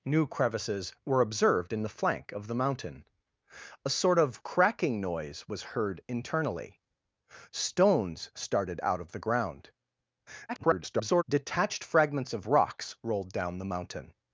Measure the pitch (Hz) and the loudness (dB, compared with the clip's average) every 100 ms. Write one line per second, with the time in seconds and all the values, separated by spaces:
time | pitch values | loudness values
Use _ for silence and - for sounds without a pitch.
0 | 131 156 151 - 123 107 - 101 92 - | 2 0 0 0 0 0 -4 -4 -6 -10
1 | - 131 110 110 214 101 87 110 107 - | 0 2 2 4 4 4 0 -4 -4 -2
2 | 185 85 - 104 104 120 135 131 90 67 | -2 -2 -6 -12 -6 0 0 -2 -8 -12
3 | - _ _ _ _ - - - 135 - | -20 _ _ _ _ -20 -20 -8 -4 2
4 | 185 170 143 113 - - 185 - 160 110 | 4 6 4 0 -2 4 4 4 -2 0
5 | 95 82 76 - - 101 - 123 104 90 | -2 -2 -4 -10 -8 -10 -4 -2 -2 -4
6 | - 120 120 160 143 87 - _ _ _ | -6 -6 -2 -2 -2 -4 -8 _ _ _
7 | _ _ _ - - - - - 196 156 | _ _ _ -20 -12 -6 -4 4 6 6
8 | 92 80 - - - 107 92 85 - 90 | 2 -6 -12 -14 -2 0 0 -2 0 -2
9 | 82 87 107 120 98 69 - _ _ _ | -4 -6 -2 0 -2 -6 -20 _ _ _
10 | _ _ - - - 247 165 170 - 110 | _ _ -20 -18 -12 0 2 2 0 -2
11 | - 175 170 139 - 175 202 - - 165 | 2 2 2 -2 0 0 0 -2 2 2
12 | 151 143 123 107 95 143 90 - - - | 4 0 -4 -6 2 4 2 -2 -14 -8
13 | 117 104 92 101 90 92 95 90 87 78 | -4 -2 -2 -4 -4 -4 -4 -4 -6 -10
14 | 82 _ _ | -12 _ _